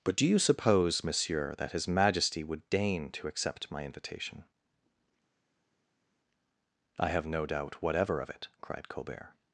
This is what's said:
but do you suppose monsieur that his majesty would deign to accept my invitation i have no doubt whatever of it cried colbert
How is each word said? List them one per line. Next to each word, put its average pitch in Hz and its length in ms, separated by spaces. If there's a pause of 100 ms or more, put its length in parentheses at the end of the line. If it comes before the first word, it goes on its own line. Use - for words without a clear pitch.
but - 140
do 131 80
you 196 140
suppose 95 640
monsieur 78 540
that - 160
his 82 140
majesty 90 560
would 78 260
deign 95 420
to - 160
accept - 440
my 73 120
invitation - 640 (2500)
i 80 100
have 82 160
no 80 220
doubt 73 340
whatever 85 400
of 65 100
it - 200 (100)
cried - 300
colbert - 440 (200)